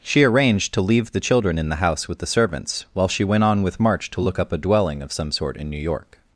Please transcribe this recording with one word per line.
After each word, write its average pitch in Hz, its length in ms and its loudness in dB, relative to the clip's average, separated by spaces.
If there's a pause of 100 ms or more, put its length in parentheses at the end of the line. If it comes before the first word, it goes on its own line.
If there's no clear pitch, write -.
She - 200 4
arranged 120 500 2
to 107 80 0
leave 110 300 2
the - 80 -2
children 101 400 2
in 78 100 -2
the 78 60 -2
house 82 320 0
with 87 100 -8
the - 80 -8
servants, - 680 -2
while 95 140 2
she - 160 -2
went 104 200 2
on 104 180 2
with 92 180 -2
March 110 300 0
to - 120 -6
look 90 180 -2
up 90 120 -2
a 90 60 -2
dwelling 85 460 0
of 71 100 -12
some 76 180 -4
sort 71 260 -6
in 76 120 -8
New 73 80 -6
York. 76 400 -6 (180)